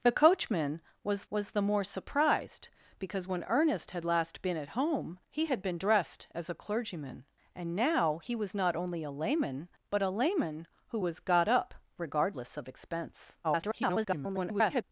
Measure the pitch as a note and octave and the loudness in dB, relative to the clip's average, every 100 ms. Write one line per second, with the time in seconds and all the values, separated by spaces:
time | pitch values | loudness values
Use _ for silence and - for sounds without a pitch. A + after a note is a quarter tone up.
0 | A#3+ A#3+ D#4 F#4+ - F3+ D3 D#3+ _ _ | 2 6 6 6 0 0 0 -4 _ _
1 | G#3 G3+ - G#3 G3+ G#3+ G3+ G#3 F#3+ - | -4 -4 -2 -4 0 0 2 2 0 -6
2 | - C#4+ D#4 D3+ F2 - - _ - _ | -2 2 4 2 0 -14 -20 _ -20 _
3 | F#3 G3 F3+ F3+ - B3 D#4+ F#3+ - F3+ | -4 -4 -2 -4 2 4 4 2 -2 -4
4 | E3 E3+ E3 - F#3 E3+ C#3+ A#3 D4+ B3+ | 0 0 0 -4 -2 -2 -2 -2 0 0
5 | D3 F3+ _ - D#4 A#3 F#3 F3 F#3+ G#3+ | -2 -10 _ -4 0 0 -2 -2 2 2
6 | E3 - - - E3 E3 - G#3+ A3+ E3 | 2 -10 -8 -8 -6 -8 -4 -4 -4 -8
7 | C#3 B2 - _ _ - E3+ F3 C4+ E4 | -8 -10 -16 _ _ -8 -4 0 2 2
8 | E3 D#3 - A#3 G3+ G3+ F3+ - F3+ E3+ | 2 0 -4 -4 -2 0 0 0 -2 -4
9 | D3 C#3 E3 D#4+ F3 C3 F3 _ _ G3+ | -4 -2 0 0 0 -2 -8 _ _ 0
10 | F#3+ G3 D4 G4 F3 D3+ E3+ _ _ A3+ | 0 2 0 2 -2 -4 -12 _ _ -2
11 | F3+ D#3+ - F3 F3 B3 - - _ - | -2 -2 2 4 4 2 0 -14 _ -8
12 | D#3+ D3+ F3 E3 B2 - B2+ - - E3+ | -2 0 0 -2 -8 -8 -10 -14 -8 -6
13 | E3 - - - D#3+ E3 G3+ - G3 F#3 | -6 -10 -20 -4 0 0 0 -2 0 0
14 | G#3+ E3+ D#3+ G3 F3+ G3+ G3 C#4 - | 0 -2 -2 -2 -2 2 2 2 0